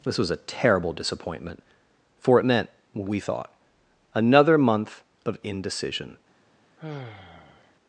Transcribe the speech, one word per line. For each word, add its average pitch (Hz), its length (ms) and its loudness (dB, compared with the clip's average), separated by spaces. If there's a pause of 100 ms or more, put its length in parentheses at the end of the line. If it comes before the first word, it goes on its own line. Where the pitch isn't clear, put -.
This 117 140 -4
was 92 140 0
a 80 60 -2
terrible 90 560 0
disappointment, - 680 -10 (560)
for 123 220 4
it 92 60 4
meant, 117 260 0 (240)
we 101 260 -6
thought, - 340 -8 (640)
another 139 420 6
month 110 460 0 (220)
of 113 180 -4
indecision. 92 760 -8 (1700)